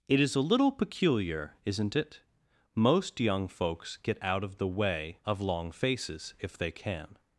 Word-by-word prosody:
It 135 0 +6
is 140 -1 +4
a 135 - +5
little 250 - +6
peculiar, 110 - 0
isn't 105 0 -1
it? - - -1 0.5
Most 175 - +4
young 95 -5 +2
folks 85 -2 -4
get - - -3
out 95 +1 +1
of 100 -1 -7
the 95 - 0
way 90 -4 -1
of 105 -1 -1
long 85 -4 -2
faces, 120 -8 -2
if - - -8
they - - -2
can." - - -7
100 Hz, 170 wpm, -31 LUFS, 90-135 Hz, 0.5 s, It